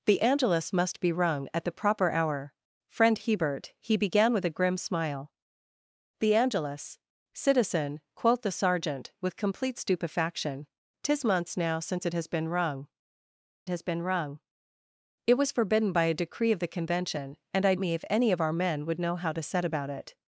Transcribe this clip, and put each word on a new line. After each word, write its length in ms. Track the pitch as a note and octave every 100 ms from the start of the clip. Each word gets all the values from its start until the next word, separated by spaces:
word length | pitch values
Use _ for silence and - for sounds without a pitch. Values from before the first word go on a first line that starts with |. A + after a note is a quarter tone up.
"The 160 | - G3
Angelus 520 | A#3+ F#3+ A3+ E3 -
must 260 | F3+ F3 -
be 120 | F3
rung 360 | E3 F3 D3 C#3
at 100 | E3+
the 80 | F3
proper 380 | - G#3 G#3+ F3+
hour, 440 | D#3+ D#3+ C#3+ C#3+ _ _ _ _
friend 300 | - A3+ A3
Hebert," 580 | - G#3 D#3 C#3 - _
he 180 | - G#3+
began 360 | F#3+ G#3 A3+
with 120 | A3+
a 100 | F3
grim 220 | D#3+ F#3 F3+
smile. 540 | - E3+ D#3+ C#3 C#3+ _ _ _ _ _ _ _ _ _
"The 140 | G#3+
Angelus, 640 | G#3+ B3+ F#3 D3 D3 - - _ _ _
Citizen?" 680 | - - C4+ A3 E3 C#3+ D3+ _
quoth 260 | - A3+ B3
the 100 | G3+
Sergeant, 640 | - F#3 F3+ E3 C#3 - _
with 140 | F#3
complete 420 | - G3+ F#3+ C4 A#3+
stupefaction, 880 | - F3+ D#3+ - E3 - D3+ C3+ D3+ _ _ _
"'tis 200 | - D4
months 320 | A3+ F3+ F3
now 240 | - E3 D#3+
since 260 | - F3+
it 80 | F3
has 140 | E3+ E3
been 220 | D#3+ D#3+
rung 380 | F3 E3+ C3+ C#3 _ _ _ _ _ _ _ -
has 140 | F3
been 200 | - E3+
rung. 360 | F3 F#3 D3 D3 _ _ _ _ _ _ _ _ -
It 80 |
was 180 | B3 C#4
forbidden 400 | - G3+ G#3+ G#3+
by 120 | F3
a 100 | E3
decree 380 | D#3 F3 - A3+
of 80 | F#3+
the 80 | E3+
Convention, 680 | F3+ E3 F3 F3+ D3+ C#3 C#3 _
and 120 | F#3+ G3
I 80 | F#3
me 160 | F#3
if 100 | E3 -
any 220 | A3 A#3+
of 100 | E3+
our 120 | D#3+
men 320 | E3 F3+ D3+
would 140 | D3+ E3
know 160 | F3
how 180 | F3 E3+
to 100 | D#3+
set 220 | D#3 F3+
about 240 | E3+ D#3 C#3
it." 260 | C#3 - _ _